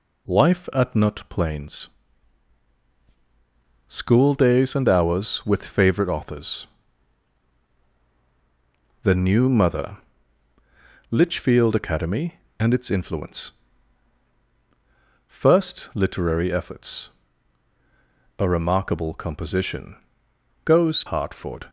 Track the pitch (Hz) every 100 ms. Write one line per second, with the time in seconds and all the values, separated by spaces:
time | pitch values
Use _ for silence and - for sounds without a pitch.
0 | _ _ - 92 147 180 - 135 127 110
1 | 107 - - - 82 76 71 - - _
2 | _ _ _ _ _ _ _ _ _ _
3 | _ _ _ _ _ _ _ _ _ -
4 | - 123 139 139 127 123 131 139 120 92
5 | 85 90 104 - - 104 - - 95 92
6 | 92 78 - 76 - - - _ _ _
7 | _ _ _ _ _ _ _ _ _ _
8 | _ _ _ _ _ _ _ _ _ _
9 | 107 92 92 107 127 120 87 78 - -
10 | _ _ _ _ _ _ _ _ _ _
11 | _ 117 175 - - 120 117 107 - 78
12 | 82 107 170 _ _ _ 113 123 - 98
13 | - 80 - - - _ _ _ _ _
14 | _ _ _ _ _ _ _ _ _ _
15 | _ _ _ - 131 180 - - - 110
16 | 95 - 85 82 87 87 - - - -
17 | - _ _ _ _ _ _ _ _ _
18 | _ _ _ - 95 85 85 95 98 82
19 | 80 78 87 78 87 95 - - - -
20 | _ _ _ _ _ _ - 165 165 156
21 | - 78 73 - 73 - -